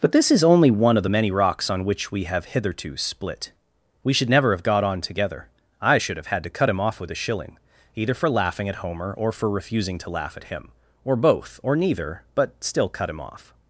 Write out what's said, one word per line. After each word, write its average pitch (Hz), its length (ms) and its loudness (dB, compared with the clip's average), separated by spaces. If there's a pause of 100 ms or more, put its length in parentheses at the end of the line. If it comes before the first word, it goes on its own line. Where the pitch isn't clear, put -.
But 160 100 2
this 311 200 4
is 202 120 4
only 165 280 8
one 113 260 4
of 98 60 2
the 92 60 0
many 104 260 2
rocks 95 400 0
on 95 120 -2
which 101 280 -4
we 98 140 -4
have 87 200 -4
hitherto 87 500 -4
split. - 560 -8 (520)
We 135 100 2
should 127 160 0
never 131 220 6
have 87 100 0
got 104 220 2
on 95 180 -2
together; 87 460 -6 (340)
I 135 160 4
should 95 220 -2
have - 80 -12
had 90 180 -4
to 87 60 -8
cut - 180 0
him 95 100 0
off 107 220 -2
with 85 100 -10
a 85 40 -8
shilling - 420 -6 (420)
either 110 140 -2
for 160 160 0
laughing 101 400 0
at 95 160 -8
Homer, 87 300 -6
or 110 180 -2
for 110 160 -2
refusing 98 520 -2
to - 100 -10
laugh 78 260 -8
at - 160 -14
him, 76 180 -10 (320)
or 131 140 0
both, 117 460 2
or 135 140 0
neither, 98 480 -2 (100)
but - 280 -2
still 113 280 -2
cut 92 180 -6
him 80 140 -10
off. - 320 -18 (160)